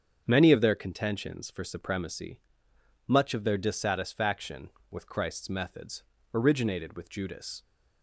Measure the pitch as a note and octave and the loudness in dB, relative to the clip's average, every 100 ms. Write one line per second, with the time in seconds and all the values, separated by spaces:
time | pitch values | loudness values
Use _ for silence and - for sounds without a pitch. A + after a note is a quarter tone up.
0 | _ _ - B2 D#3+ C3 A2 G2+ F#2+ - | _ _ 2 6 8 8 6 2 -4 -4
1 | G#2 G2+ F2+ F2 F#2 - F2+ - - F#2 | -4 -4 -8 -12 -12 -10 -10 -8 -4 -4
2 | D#2+ - E2+ - _ _ _ _ _ _ | -4 -8 -12 -14 _ _ _ _ _ _
3 | - C3 C#3 A#2 G#2+ G2+ G#2 - G#2 F#2 | 2 2 2 -2 0 2 0 -2 -2 -2
4 | F#2 - G#2 G2+ - C#2 D2+ _ _ F2+ | -4 -2 -2 -2 -8 -12 -14 _ _ -12
5 | - - E2+ - - F#2+ F2+ - - - | -6 -4 -4 -4 -6 -6 -6 -10 -14 -16
6 | _ _ _ A#2 B2+ C#3+ A2 F#2 D#2+ F2 | _ _ _ 2 4 4 0 -2 -6 -12
7 | - - F#2+ C#2 - - _ _ _ _ | -10 -8 -8 -8 -12 -14 _ _ _ _